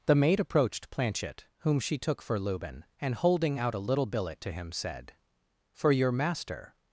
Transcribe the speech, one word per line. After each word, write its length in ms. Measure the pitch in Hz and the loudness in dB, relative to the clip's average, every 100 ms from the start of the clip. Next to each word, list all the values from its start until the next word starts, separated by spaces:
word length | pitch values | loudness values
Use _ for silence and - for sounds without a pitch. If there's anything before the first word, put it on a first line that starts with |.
The 100 | - | 6
maid 240 | 143 143 196 | 6 6 4
approached 500 | 190 160 120 - - | 2 2 2 -2 -8
Planchet, 560 | - 120 - 80 - - _ | -2 -2 -2 -6 -10 -20 _
whom 200 | 156 143 | 0 0
she 180 | - 143 | 0 -4
took 240 | - 139 | -2 -4
for 180 | - 107 | -2 -2
Lubin, 460 | 98 92 82 65 - _ | -2 -4 -6 -12 -18 _
and 160 | 139 | -4
holding 440 | 120 175 180 156 139 | 2 2 4 2 0
out 160 | 120 | -2
a 40 | 107 | -2
little 260 | 101 135 | 0 0
billet 360 | 123 113 90 78 | 0 -2 -4 -6
to 100 | - | -8
him 220 | 85 85 | -6 -8
said, 400 | - 87 64 62 - _ _ _ _ _ | -6 -8 -8 -14 -20 _ _ _ _ _
"For 180 | - 156 | 0 2
your 200 | 135 127 | 4 2
master." 640 | 123 156 170 - 78 - _ _ | 2 -2 -4 -8 -10 -10 _ _